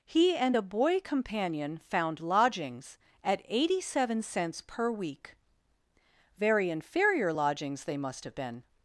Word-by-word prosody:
He 340 +2 +5
and 255 -4 +3
a 225 - +3
boy 255 - +2
companion 185 - -3
found 160 -2 -2
lodgings 165 - +1 0.3
at 195 0 +1
eighty 330 - +2
seven 250 -9 0
cents 175 -6 -4
per 235 0 -2
week; 180 -11 -7 1.0
very 210 -3 +3
inferior 210 - +2
lodgings 145 -2 -2
they 155 -3 -4
must 130 -2 -6
have - - -13
been. 125 -3 -8
190 Hz, 135 wpm, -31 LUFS, 150-245 Hz, 1.0 s, He